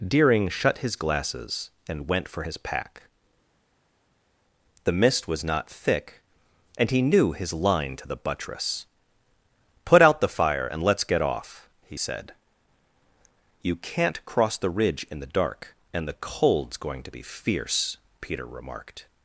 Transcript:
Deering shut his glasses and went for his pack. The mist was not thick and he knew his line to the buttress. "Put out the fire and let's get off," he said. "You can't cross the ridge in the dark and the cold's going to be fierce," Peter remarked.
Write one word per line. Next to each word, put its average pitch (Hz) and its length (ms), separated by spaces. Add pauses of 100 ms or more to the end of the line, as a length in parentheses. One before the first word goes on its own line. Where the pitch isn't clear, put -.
Deering 117 440
shut - 300
his 117 160
glasses 71 720 (180)
and 73 220
went 92 180
for - 160
his 80 160
pack. - 460 (1800)
The 87 80
mist 107 360
was 80 160
not 78 240
thick - 520 (560)
and 120 140
he 127 120
knew 143 280
his 85 220
line 80 420
to - 120
the 69 100
buttress. - 720 (960)
"Put - 160
out 156 180
the - 160
fire 71 320
and 76 160
let's 95 220
get 85 180
off," - 480 (160)
he - 140
said. - 360 (1300)
"You 87 140
can't - 500
cross 110 320
the 95 140
ridge 90 400
in 76 80
the 69 80
dark 73 480 (180)
and 80 140
the 76 100
cold's 80 600
going 67 260
to - 80
be 62 120
fierce," - 720 (240)
Peter 64 260
remarked. 64 600 (180)